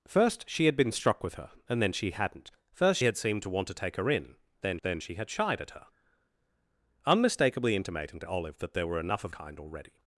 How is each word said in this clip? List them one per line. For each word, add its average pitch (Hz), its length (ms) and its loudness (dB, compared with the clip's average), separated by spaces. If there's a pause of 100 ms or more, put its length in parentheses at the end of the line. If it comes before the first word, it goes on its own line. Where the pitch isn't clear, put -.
First - 420 4
she - 160 2
had 151 100 6
been 131 160 4
struck - 320 2
with 87 120 -6
her, - 160 -14 (180)
and 120 120 2
then 98 120 4
she 95 180 -2
hadn't; - 400 -4 (200)
first 185 320 2
had 117 140 2
seemed 104 240 -2
to 98 80 -8
want 92 180 0
to 92 60 -10
take - 240 -4
her 101 120 0
in, 73 260 -2 (260)
then 92 200 -2
then 87 180 -2
she - 140 -12
had 110 160 -6
shied 202 300 -2
at 73 100 -10
her - 160 -18 (1200)
unmistakably 147 680 2
intimating 85 460 -4
to 82 80 -8
Olive 85 300 -4
that - 160 -8
there 87 120 0
were 85 140 0
enough 92 240 -2
of 87 80 -8
kind 76 260 -14
already. 76 340 -12 (260)